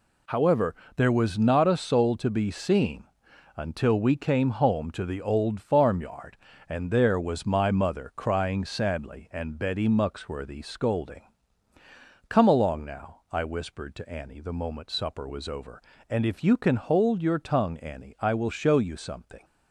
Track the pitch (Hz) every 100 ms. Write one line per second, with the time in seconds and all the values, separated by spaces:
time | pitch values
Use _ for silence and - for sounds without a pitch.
0 | _ _ - 120 160 139 87 - - -
1 | 127 120 113 92 110 135 165 180 - 127
2 | 117 117 123 110 104 - - 202 113 67
3 | - _ _ - _ - 80 - 127 107
4 | 113 147 - 135 131 107 135 82 80 -
5 | 90 95 98 110 107 104 _ 147 135 92
6 | 76 - - - - - - 85 90 113
7 | 123 92 85 85 101 95 98 98 92 71
8 | 64 - - 95 95 95 95 - 107 87
9 | 73 67 - 85 82 78 95 95 110 110
10 | 101 - - 71 69 71 - - 120 95
11 | 71 78 _ _ _ _ _ _ - -
12 | - _ _ 220 226 139 101 78 73 69
13 | 67 - _ 85 80 85 80 - 73 -
14 | 87 82 69 69 82 85 85 78 80 -
15 | 101 - 69 69 69 71 69 - _ -
16 | _ 113 113 104 165 247 180 123 - 165
17 | 226 214 160 165 - 147 92 82 78 67
18 | - - 110 113 113 - 151 151 92 78
19 | - 67 - - _ _ _